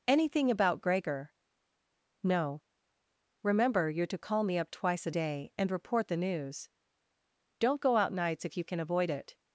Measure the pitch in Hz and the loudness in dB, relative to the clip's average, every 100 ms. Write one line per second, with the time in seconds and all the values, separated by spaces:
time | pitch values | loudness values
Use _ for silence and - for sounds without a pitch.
0 | - 285 320 302 262 208 190 - 180 185 | 4 4 4 2 2 4 2 2 0 0
1 | 180 139 147 _ _ _ _ _ _ _ | 0 -6 -6 _ _ _ _ _ _ _
2 | _ _ 185 180 151 147 _ _ _ _ | _ _ 0 2 0 -4 _ _ _ _
3 | _ _ _ _ 202 208 254 208 156 156 | _ _ _ _ 0 2 2 2 0 -2
4 | 170 180 - 214 208 175 165 - 185 180 | -2 -4 -2 -2 0 -2 -4 -4 -2 -2
5 | - 170 160 143 143 - 190 185 - 233 | -2 -2 -2 -4 -8 -4 -2 -2 -2 -2
6 | 214 170 185 170 139 - - _ _ _ | 0 -2 -2 -2 -6 -10 -16 _ _ _
7 | _ _ _ _ _ _ 233 285 269 233 | _ _ _ _ _ _ 0 2 2 4
8 | 196 180 170 160 165 - 170 170 160 175 | 2 0 -2 -2 -6 -6 -4 -4 -2 0
9 | 175 143 - - _ | 0 -2 -8 -20 _